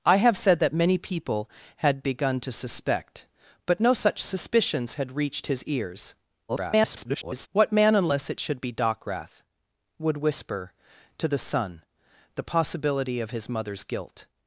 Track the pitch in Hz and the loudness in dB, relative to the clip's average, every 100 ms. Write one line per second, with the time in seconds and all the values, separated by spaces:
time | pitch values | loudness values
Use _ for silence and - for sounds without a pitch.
0 | - 196 233 202 202 170 156 165 175 185 | 6 6 6 4 4 4 4 4 4 2
1 | - 175 - 107 107 - - _ 147 135 | 0 -6 -2 -2 -4 -14 -20 _ 2 2
2 | 135 127 139 131 127 117 123 - - 101 | -2 0 0 0 -4 -8 -8 -6 0 -2
3 | - - - _ _ _ - 180 233 254 | -2 -20 -20 _ _ _ -2 2 4 4
4 | 208 - - 190 - 233 - 139 120 - | 2 0 -6 -6 0 0 2 -2 -4 -4
5 | 131 131 147 - - 131 - 139 95 92 | -4 -2 -2 -4 -4 -4 -2 -2 -4 -8
6 | - - _ _ - - 92 214 220 - | -16 -20 _ _ -6 -4 0 2 2 -2
7 | 120 - - - - 202 214 214 214 214 | -6 -6 -4 -10 -2 2 4 6 6 4
8 | 175 143 - - - 131 123 117 113 110 | 2 0 -2 -6 -4 -4 -4 0 0 0
9 | - 90 80 _ _ _ _ _ _ _ | -6 -6 -8 _ _ _ _ _ _ _
10 | 156 147 151 147 - 101 92 _ _ - | -2 0 -2 -2 -8 -8 -8 _ _ -20
11 | _ - 156 139 - 139 98 82 _ _ | _ -6 -2 -2 0 -2 -2 -8 _ _
12 | _ _ _ - - 165 160 160 147 139 | _ _ _ -10 -2 -2 -2 -2 0 0
13 | 127 123 113 120 110 117 107 101 - 110 | -2 -4 -4 -6 -4 -4 -4 -8 -6 -8
14 | 90 - - _ | -8 -16 -20 _